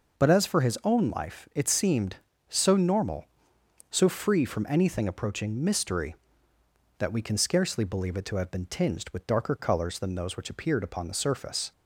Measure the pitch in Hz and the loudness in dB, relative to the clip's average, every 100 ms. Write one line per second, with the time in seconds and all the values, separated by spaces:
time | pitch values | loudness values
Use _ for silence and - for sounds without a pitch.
0 | _ _ 135 190 - 175 131 - 202 240 | _ _ 6 6 4 2 2 0 0 2
1 | 143 - 78 - - - - - 196 131 | 2 -2 -8 -10 -8 -4 -2 2 4 2
2 | 95 - _ _ _ - - 196 175 208 | 0 -4 _ _ _ 0 4 4 4 2
3 | 131 73 - _ _ _ _ _ _ - | 0 -6 -10 _ _ _ _ _ _ 2
4 | 185 - - 196 123 - 107 147 185 - | 2 2 0 2 2 -2 0 2 2 2
5 | 104 - 107 - 107 113 170 202 - 90 | -2 -2 -4 -4 -4 -2 0 -2 0 -2
6 | 80 - _ _ _ _ _ _ _ _ | -2 -8 _ _ _ _ _ _ _ _
7 | 95 110 110 107 - 180 185 - 98 98 | -2 -2 -2 -2 2 2 2 -2 -2 -2
8 | 92 95 92 98 92 92 90 - 175 90 | -2 -4 -4 -4 -4 -6 -8 -2 -2 -2
9 | - 92 - 113 - 143 - 87 85 - | -8 -10 0 0 0 -4 0 0 0 -4
10 | 95 92 90 - - - 160 135 98 95 | -6 -4 -6 -8 -12 -8 -2 -2 -2 -6
11 | 85 - 143 135 - - - _ | -6 -4 -2 -4 -6 -8 -8 _